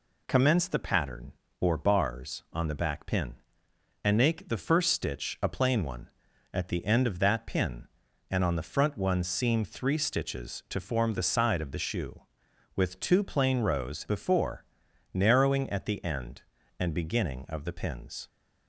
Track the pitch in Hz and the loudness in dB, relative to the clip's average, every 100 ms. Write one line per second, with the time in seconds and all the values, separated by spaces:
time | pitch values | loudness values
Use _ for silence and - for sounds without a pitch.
0 | _ _ - 127 139 170 - 131 - 92 | _ _ 0 4 6 4 2 -4 0 0
1 | 69 58 69 - _ _ 90 78 98 101 | 0 -6 -12 -16 _ _ 2 2 4 4
2 | 69 62 65 - _ 82 82 76 82 73 | 2 -2 -10 -12 _ -2 -2 0 -2 -2
3 | - 104 64 60 _ _ _ _ _ _ | -2 -2 -2 -8 _ _ _ _ _ _
4 | 107 104 139 165 - 113 - 165 170 - | 2 4 4 2 -4 -4 2 2 2 -2
5 | 82 69 - - 95 - 127 123 73 58 | -2 -4 -8 -4 -4 0 0 2 -2 -6
6 | - _ _ _ _ - 87 87 95 117 | -12 _ _ _ _ -4 -2 -2 2 2
7 | 123 87 98 113 - 170 87 58 - _ | 2 2 2 2 -2 -2 -2 -4 -14 _
8 | _ _ _ 92 90 85 - 139 147 127 | _ _ _ 0 2 0 -2 0 0 0
9 | 95 92 87 - 123 113 104 - 127 151 | 0 2 0 -2 0 0 -2 -2 -2 0
10 | - - 76 65 57 - _ 95 - 113 | -2 -4 -4 -8 -8 -12 _ -8 -2 0
11 | 117 107 - - 117 87 73 78 - 95 | 2 0 0 0 2 0 -2 -4 -4 -4
12 | 69 - _ _ _ _ _ - 92 - | -6 -10 _ _ _ _ _ 0 0 -2
13 | - 190 196 143 131 127 104 71 62 76 | 2 2 4 0 2 2 2 0 -2 -8
14 | - 101 - 180 69 57 _ _ _ _ | -4 -4 0 0 0 -6 _ _ _ _
15 | _ 92 101 127 139 139 135 98 - 104 | _ 2 4 6 4 2 -2 -4 -2 -4
16 | 85 69 58 65 _ _ _ _ 90 80 | -2 -4 -6 -14 _ _ _ _ -2 0
17 | 80 117 87 65 - 78 78 - 90 62 | 0 0 0 -4 -6 -6 -6 -4 -4 -6
18 | 55 - - _ _ _ | -10 -14 -16 _ _ _